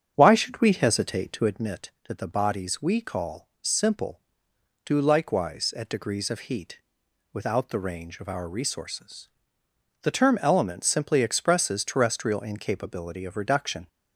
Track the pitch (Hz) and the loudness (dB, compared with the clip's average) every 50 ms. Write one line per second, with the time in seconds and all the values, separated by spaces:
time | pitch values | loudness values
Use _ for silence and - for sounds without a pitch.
0 | _ _ _ - 139 190 226 226 - 254 247 - 233 220 185 - - 117 - - | _ _ _ 8 10 10 10 6 2 -6 -2 2 4 4 4 4 2 2 2 2
1 | 101 - - 98 95 - - - 117 107 95 - 113 107 92 - - - _ _ | -2 -2 -4 -6 -6 -6 -4 0 0 -2 0 -2 -6 -6 -6 -8 -12 -20 _ _
2 | _ - 113 - 110 90 - 104 104 104 101 101 92 90 - - 143 165 214 233 | _ -10 -8 -8 -8 -4 -2 0 0 0 -2 -2 -6 -8 -8 -4 -2 -2 -2 -2
3 | 226 - - 98 87 80 80 - _ _ _ _ - - - - - 220 214 - | -4 -4 -6 -4 -4 -6 -8 -14 _ _ _ _ -6 -4 -2 0 2 0 0 0
4 | 92 - - _ _ _ _ _ _ _ _ _ _ _ _ _ _ - 147 147 | -4 -6 -6 _ _ _ _ _ _ _ _ _ _ _ _ _ _ 0 0 2
5 | 139 147 151 160 160 - 113 95 87 80 76 - - - - - 113 _ - 104 | 4 4 4 4 2 0 -2 -2 -2 -4 -6 -6 -6 -6 -4 -6 -8 _ -8 -6
6 | - 104 101 101 101 - 117 - - - 135 101 85 - - - _ _ _ _ | -4 -4 -4 -4 -4 -4 -6 -6 -6 -6 -6 -6 -6 -10 -18 -20 _ _ _ _
7 | _ _ _ _ _ _ - 107 - 107 107 127 127 _ - 104 92 92 87 82 | _ _ _ _ _ _ -10 -6 -4 0 0 0 0 _ -6 -4 -4 -4 -6 -6
8 | 85 85 85 - 90 98 95 92 87 85 87 110 143 - - - 80 - - - | -10 -14 -14 -12 -10 -8 -6 -6 -6 -6 -6 -4 -4 -4 -6 -6 -10 -10 -12 -12
9 | - - - - - _ _ _ _ _ _ _ _ _ _ _ _ _ _ _ | -14 -18 -20 -20 -20 _ _ _ _ _ _ _ _ _ _ _ _ _ _ _
10 | - - - - 254 269 247 - - 143 175 185 123 92 87 104 - - - 156 | -4 -4 2 4 4 4 4 4 4 4 4 4 2 0 -4 -2 -2 0 0 0
11 | 147 - 156 135 120 107 - - - - 175 175 - - 98 101 - - - 135 | 0 2 2 2 2 2 0 0 2 2 2 2 2 -2 -2 -4 -4 -4 2 2
12 | 120 113 - - - 117 104 101 - 110 104 104 - - 101 - - 92 - 92 | 2 2 2 -2 -2 -2 -2 -2 -4 -6 -8 -6 -4 -4 -4 -4 -6 -10 -8 -8
13 | 85 85 87 95 95 90 87 107 101 - 139 143 _ - - 82 90 _ _ _ | -8 -8 -8 -8 -8 -6 -6 -4 0 2 0 0 _ -4 -10 -10 -12 _ _ _
14 | _ _ _ | _ _ _